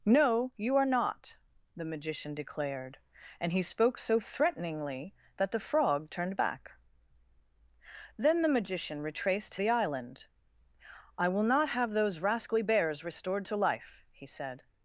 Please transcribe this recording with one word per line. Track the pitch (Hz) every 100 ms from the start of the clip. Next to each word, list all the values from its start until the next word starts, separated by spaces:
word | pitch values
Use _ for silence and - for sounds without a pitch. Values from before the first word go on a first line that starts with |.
"No, | 202 262 285 226 254
you | - 220 269
are |
not," | 269 254 170 - - - _ - _
the | 175
magician | 160 156 156 151 151
declared, | 147 143 - 143 135 131 - _ - - -
and | 175
he | 185
spoke | 180 - 233 -
so | - 226
threateningly | - - 320 - 170 156 147 131 175 - - -
that | 196
the | 220
frog | - 302 233 143 156
turned | - 180
back. | 190 98 - - - _ _ _ _ _ _ _ _ _ _ - - - -
Then | 269 339
the | 320
magician | 262 190 185 - 147
retraced | 151 151 196 196 - -
the | 208
island. | 240 185 135 123 135 - _ _ _ _ _ - - - -
"I | 180
will | 190
not | 220 269 302
have | 233 233
those | 214 208 165
rascally | 190 233 - 226
bears | 214 220 165 147
restored | 165 - 185 202
to | 190 208
life," | 190 117 - - _
he | -
said. | 139 - 139 127 _ _